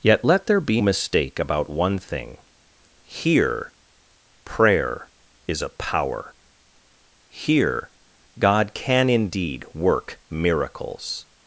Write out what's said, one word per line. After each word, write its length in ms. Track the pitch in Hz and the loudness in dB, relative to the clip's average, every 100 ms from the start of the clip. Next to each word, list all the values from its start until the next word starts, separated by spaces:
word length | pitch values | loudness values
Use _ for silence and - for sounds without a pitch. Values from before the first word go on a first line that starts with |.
Yet 240 | 107 107 | 4 4
let 220 | 127 190 - | 4 2 2
there 120 | 202 | 0
be 220 | 135 113 | 2 2
mistake 580 | 101 95 - 85 69 - | 2 0 0 0 0 -4
about 320 | 80 76 - | -2 -2 -2
one 280 | 76 92 98 | -2 0 -2
thing. 400 | - 73 57 - _ _ _ _ _ _ | -6 -10 -10 -18 _ _ _ _ _ _
Here 680 | _ - 160 156 67 58 - _ _ _ _ _ _ _ | _ -6 2 2 2 -2 -8 _ _ _ _ _ _ _
prayer 640 | - - 110 90 64 58 - _ _ _ - | -12 2 4 4 0 -6 -14 _ _ _ -6
is 160 | 80 | -4
a 60 | 69 | -6
power. 680 | - - 80 69 57 - - _ _ _ _ _ _ _ _ _ | -8 -4 -2 -2 -6 -10 -20 _ _ _ _ _ _ _ _ _
Here 640 | - - 151 82 62 - _ _ _ _ - | -8 0 2 2 -2 -10 _ _ _ _ 0
God 360 | 104 104 101 | 2 2 0
can 340 | - - 127 131 | -4 0 2 4
indeed 560 | 117 104 98 85 62 - | 2 0 -2 -4 -6 -12
work 440 | 80 90 73 - - _ | 0 2 2 -2 -20 _
miracles. 960 | 78 87 80 69 - - - - - - _ | -2 0 0 -2 -6 -10 -10 -12 -12 -14 _